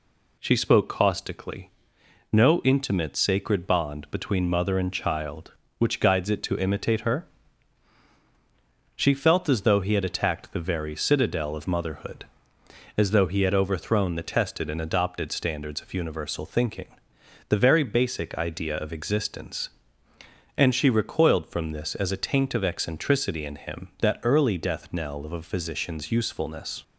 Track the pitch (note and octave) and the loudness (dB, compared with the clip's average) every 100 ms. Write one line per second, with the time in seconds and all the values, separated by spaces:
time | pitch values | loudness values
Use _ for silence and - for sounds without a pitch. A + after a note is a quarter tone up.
0 | _ _ _ _ - B2 - A2+ - - | _ _ _ _ 0 0 6 4 4 2
1 | G2+ F#2 - F2 - - F#2+ _ _ _ | 2 2 -8 -10 -10 -12 -14 _ _ _
2 | _ _ _ G#2+ B2 F3 C3 C3+ - F#2+ | _ _ _ 6 6 6 4 2 2 0
3 | D#2+ - - G2 - G2+ F2 F2+ D2+ D2 | 0 -2 0 0 2 -2 2 0 0 -6
4 | D2 E2+ - F#2+ F2+ F2 F2 F#2+ F#2 - | -6 -8 -2 0 2 2 2 0 0 -2
5 | F2 D#2 D2+ D#2 - _ _ _ A2+ - | -2 -2 -4 -10 -16 _ _ _ 0 4
6 | G#2 F#2+ F#2 G#2 - G2 F#2+ G2+ - A2 | 4 4 0 -2 -2 -2 0 0 0 0
7 | A#2 C#3 - _ _ _ _ _ _ _ | 0 -2 -6 _ _ _ _ _ _ _
8 | _ _ _ _ _ _ _ _ _ - | _ _ _ _ _ _ _ _ _ 0
9 | - C#3 D#3+ F3+ F3 A#2 A2+ G2+ F#2 G#2 | 0 4 4 4 2 2 4 2 4 0
10 | F#2 - F#2+ E2+ - - E2 E2 D#2 D2+ | 0 -2 -2 -2 -6 -6 -4 -4 -4 -6
11 | - C#3+ G#2+ D#2+ D2+ D2+ - E2+ E2 D2 | 0 2 2 -2 -4 -4 -2 -2 -2 -8
12 | - - - _ _ _ _ - - - | -10 -12 -18 _ _ _ _ -20 -6 0
13 | G2+ G#2 F2+ G2 F#2+ G2 F#2+ F#2 - G#2+ | 4 4 4 2 2 2 2 -2 0 0
14 | F#2 E2 - B2+ G2+ - D2+ D#2+ D#2+ F#2 | 2 -2 -2 -2 -2 -4 -4 -4 -2 -2
15 | F2+ - D#2 - F2 D2+ D2+ D2 - F#2 | -2 -4 -6 -4 -4 -6 -8 -10 -8 -6
16 | E2+ D#2 D2+ - D#2+ - A#2+ - D#2+ - | -6 -6 -8 -8 -4 -2 -2 -4 -14 -18
17 | _ _ _ - _ G2+ B2 D#3+ B2+ A#2 | _ _ _ -20 _ 2 4 4 2 0
18 | B2 - E2 - E2+ E2 D#2 D2+ D#2 D#2+ | 0 -4 -6 -4 -4 -4 -4 -4 -6 -8
19 | - G#2 - - - - - _ _ _ | -4 -4 -4 -10 -12 -10 -12 _ _ _
20 | _ _ - _ _ - C3 B2 C3 A2 | _ _ -20 _ _ 2 2 4 2 2
21 | G#2 - D#3+ F#2+ D#2 F2 D#2+ D2+ D2+ - | 0 2 4 4 0 -4 -4 -6 -8 -4
22 | F#2 F#2+ - C#3 C3+ A2+ F#2 - - D#2+ | -4 -2 0 0 2 0 -2 -2 -6 -6
23 | - C#3 - D#2+ D2 D2 - D#2 F#2+ _ | 0 0 0 -6 -8 -10 -10 -10 -12 _
24 | G#2+ - A#2+ D3 C3+ F2+ F2+ D#2+ - F2 | -2 0 2 2 2 0 -2 -4 -6 -6
25 | D2+ C#2+ D2+ E2 D#2+ F#2 E2 D2+ - D#2+ | -4 -6 -6 -8 -4 -6 -4 -6 -6 -8
26 | - A#2 A2+ - D#2 D#2 - - - | -2 -2 -2 -4 -6 -6 -10 -12 -14